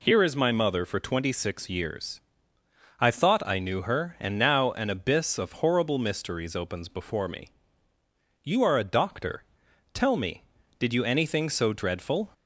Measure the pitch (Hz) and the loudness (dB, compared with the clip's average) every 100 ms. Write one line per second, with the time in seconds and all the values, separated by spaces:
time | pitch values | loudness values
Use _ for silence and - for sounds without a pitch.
0 | - 220 175 139 123 113 107 90 90 98 | 6 4 4 2 2 4 2 2 -2 -4
1 | - 131 135 123 104 - - 90 82 - | -2 0 0 -2 -4 -6 -6 -4 -4 -6
2 | - - _ _ _ _ _ _ - - | -12 -14 _ _ _ _ _ _ -20 2
3 | 120 - 185 214 - 95 92 92 98 131 | 2 4 2 2 0 -2 -2 -4 -2 -2
4 | 170 - 98 101 131 143 127 - 104 95 | -2 -6 -4 2 4 4 2 0 -4 -2
5 | 123 151 160 - 92 - 160 175 156 139 | 0 0 0 -4 -6 -2 2 2 0 0
6 | 110 98 - 85 82 90 85 87 82 92 | 0 -4 -6 -6 -6 -6 -6 -8 -8 -10
7 | - 107 95 - - _ _ _ _ _ | -6 -4 -4 -6 -14 _ _ _ _ _
8 | _ _ _ _ - 220 220 139 98 120 | _ _ _ _ -4 2 4 2 2 2
9 | 190 - 87 - _ _ _ _ _ - | 2 -4 -8 -8 _ _ _ _ _ 0
10 | 269 214 92 - _ _ _ _ 120 120 | 2 2 -2 -6 _ _ _ _ 0 2
11 | 117 135 160 156 156 - 113 107 95 90 | 2 2 0 0 0 0 0 0 -2 -2
12 | - 160 214 _ | -2 -4 -4 _